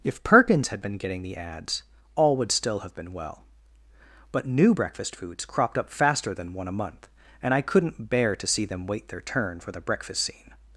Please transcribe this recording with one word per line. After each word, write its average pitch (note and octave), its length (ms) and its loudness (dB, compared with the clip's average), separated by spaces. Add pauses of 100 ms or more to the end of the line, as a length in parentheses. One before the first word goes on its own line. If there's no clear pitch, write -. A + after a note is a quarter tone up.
If - 200 -6
Perkins G#3+ 460 6
had G2+ 120 -8
been G2+ 160 -6
getting F#2+ 240 -6
the F#2 160 -10
ads., E2+ 460 -8 (320)
all D3+ 220 6
would A#2 140 -2
still G#2+ 280 0
have F#2 160 -12
been F2 180 -12
well; D#2+ 320 -10 (840)
but C3+ 160 -2
new D3+ 260 6
breakfast G#2 420 -2
foods - 320 -10
cropped - 320 0
up B2 120 -4
faster C#3+ 440 0
than F2 200 -8
one F#2 160 -6
a G2 100 -4
month, F#2+ 300 -8 (340)
and B2+ 100 2
I C3+ 80 2
couldn't D#3+ 480 2
bear A#2 280 2
to F#2+ 100 -6
see - 160 0
them F#2 240 -6
wait G#2 220 -4
their F2+ 100 -10
turn F2+ 400 -4
for F#2 140 -10
the F2+ 100 -10
breakfast - 400 -4
scene. - 320 -8 (220)